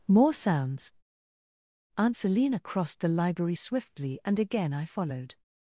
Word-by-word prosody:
More 240 +10 +7
sounds. 140 - 0 1.0
Aunt 230 +4 +2
Selina 235 +4 +2
crossed 180 -3 -3
the 175 - 0
library 175 +1 0
swiftly, 160 - -3
and 200 +1 0
again 205 -7 -1
I 145 +2 -4
followed. 140 -8 -6
180 Hz, 130 wpm, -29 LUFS, 150-215 Hz, 1.0 s, More